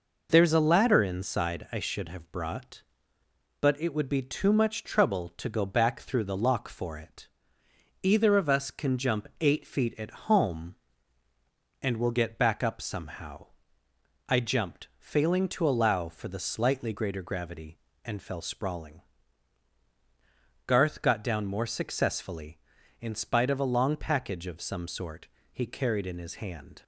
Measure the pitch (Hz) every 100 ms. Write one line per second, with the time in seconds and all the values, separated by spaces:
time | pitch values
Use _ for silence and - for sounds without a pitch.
0 | _ _ _ 165 170 160 151 175 226 175
1 | 98 90 92 104 85 85 - 113 - -
2 | 85 90 78 90 82 107 - - _ _
3 | _ _ _ _ _ _ 143 143 165 143
4 | 135 139 131 - 196 214 220 - - -
5 | 156 95 87 - 123 110 98 120 117 -
6 | - 127 98 98 120 117 - - 87 78
7 | 78 - - _ _ _ _ _ _ _
8 | 190 208 214 202 151 139 - - 139 127
9 | 131 107 - _ 151 151 - - 117 -
10 | 107 - - 208 104 82 85 - _ _
11 | _ _ _ _ _ _ _ _ 135 113
12 | 120 117 113 - 120 104 120 - - 92
13 | 78 - 78 71 - _ _ _ _ _
14 | _ _ - 127 117 127 92 - - _
15 | - 151 156 185 190 - 160 120 113 95
16 | 82 - 101 90 - - 120 135 120 104
17 | 104 95 90 92 85 82 80 - _ _
18 | - 104 - 90 - - 98 87 78 80
19 | _ _ _ _ _ _ _ _ _ _
20 | _ _ _ _ _ _ - 127 151 -
21 | 139 107 113 110 101 101 117 - 165 -
22 | 110 - - 82 78 - _ _ _ _
23 | 117 104 - 117 127 135 135 123 131 151
24 | - 143 - 90 87 82 - 92 85 -
25 | 87 78 - _ _ - 120 - 127 107
26 | 92 87 85 - 104 82 - 78